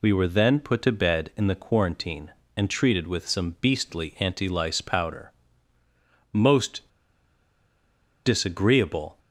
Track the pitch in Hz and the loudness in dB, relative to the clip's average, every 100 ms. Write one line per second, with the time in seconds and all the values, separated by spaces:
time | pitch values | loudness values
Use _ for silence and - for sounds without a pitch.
0 | 110 95 90 95 113 147 - 120 131 104 | 4 2 2 4 4 2 0 0 0 0
1 | 90 82 78 - 101 92 - 110 92 78 | 0 0 -4 -2 -2 -2 0 0 0 -2
2 | 90 76 76 _ _ - 101 - 131 95 | -8 -10 -12 _ _ -4 -4 0 2 0
3 | 82 90 - - 87 82 131 131 - 82 | -2 -6 -4 -4 -4 -2 -2 0 -4 -8
4 | 80 - 95 - 95 87 82 - - 92 | -8 -4 -4 -2 -4 -2 -2 -4 -4 -4
5 | 85 - - _ _ _ _ _ _ _ | -4 -8 -18 _ _ _ _ _ _ _
6 | _ _ _ 107 123 139 - - _ _ | _ _ _ 2 4 4 0 -10 _ _
7 | _ _ _ _ _ _ _ _ _ _ | _ _ _ _ _ _ _ _ _ _
8 | _ _ - 113 95 87 101 135 90 80 | _ _ 0 0 -2 0 4 4 2 -4
9 | 76 _ _ | -8 _ _